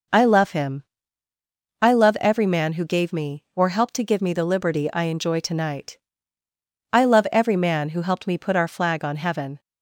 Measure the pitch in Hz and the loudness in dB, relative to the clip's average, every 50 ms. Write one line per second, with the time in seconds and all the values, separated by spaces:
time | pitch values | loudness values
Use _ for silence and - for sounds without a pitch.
0 | _ _ - 214 247 240 214 196 196 - - 160 143 135 135 139 _ _ _ _ | _ _ 2 4 4 6 4 4 2 2 -2 -4 -4 -4 -6 -10 _ _ _ _
1 | _ _ _ _ _ _ _ _ _ _ _ _ _ _ _ _ 220 233 247 233 | _ _ _ _ _ _ _ _ _ _ _ _ _ _ _ _ 2 4 4 6
2 | 220 214 214 - - 208 220 - 214 190 180 165 156 160 165 170 170 160 180 175 | 4 4 4 2 0 0 2 2 0 0 0 0 0 -2 -2 -4 -4 -2 0 -2
3 | 175 170 - 165 151 143 143 147 _ _ _ 180 180 185 180 208 240 240 - - | -2 -2 -4 -6 -6 -6 -8 -12 _ _ _ -2 0 0 2 -2 -2 -2 -2 -8
4 | 233 - 220 190 196 180 170 175 165 170 185 190 185 175 156 151 147 151 - 170 | -2 -2 -2 0 0 -2 -2 -2 -2 -2 -2 -2 -2 -2 -2 -2 -4 -2 -4 -2
5 | 170 165 160 160 - 170 165 165 - - 175 160 160 156 143 139 - - - _ | -4 -2 -4 -4 -4 -4 -4 -4 -4 -4 -4 -4 -4 -4 -6 -10 -12 -18 -20 _
6 | _ _ _ _ _ _ _ _ _ _ _ _ _ _ _ _ _ _ - 240 | _ _ _ _ _ _ _ _ _ _ _ _ _ _ _ _ _ _ 2 4
7 | 262 247 233 220 208 - - 226 226 233 202 180 180 175 165 151 147 151 156 175 | 4 6 4 4 4 4 0 0 2 2 0 0 0 0 0 -2 -2 -4 -4 -4
8 | 165 185 185 - - 190 180 165 - - 190 180 170 165 - - 180 170 165 156 | -2 -2 -4 -4 -2 -6 -6 -4 -4 -2 0 0 -2 -2 -2 -4 -2 -2 -2 -2
9 | - 147 147 151 151 175 160 160 139 135 143 147 _ _ _ _ | -4 -6 -6 -4 -4 -4 -4 -4 -8 -8 -10 -14 _ _ _ _